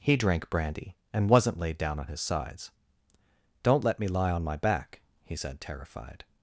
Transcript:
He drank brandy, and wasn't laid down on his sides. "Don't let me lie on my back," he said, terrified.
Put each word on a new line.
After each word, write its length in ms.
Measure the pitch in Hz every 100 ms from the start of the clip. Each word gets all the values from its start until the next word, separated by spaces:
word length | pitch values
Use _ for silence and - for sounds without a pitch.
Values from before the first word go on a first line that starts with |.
He 140 | - 139
drank 320 | 107 85 -
brandy, 460 | 85 78 78 - - _
and 160 | 107 101
wasn't 300 | 123 113 85
laid 180 | 85 80
down 220 | 78 76
on 80 | 67
his 140 | 73
sides. 500 | - 82 - - - _ _ _ _ _ _ _ _ _
"Don't 220 | - 139
let 160 | 117 -
me 80 | 101
lie 240 | 92 92
on 120 | 87
my 140 | 80 76
back," 440 | 107 87 - - _ _
he 120 | _
said, 260 | 82 69 67
terrified. 640 | - 69 - - 57 - - _